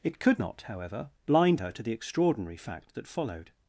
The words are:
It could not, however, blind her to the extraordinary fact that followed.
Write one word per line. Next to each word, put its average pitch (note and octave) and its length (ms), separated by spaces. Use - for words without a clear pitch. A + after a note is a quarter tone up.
It D#3+ 160
could B3+ 220
not, - 280
however, G2+ 420
blind E3 360
her F#2 140
to - 120
the A2+ 100
extraordinary A2 640
fact - 380
that - 120
followed. F#2 440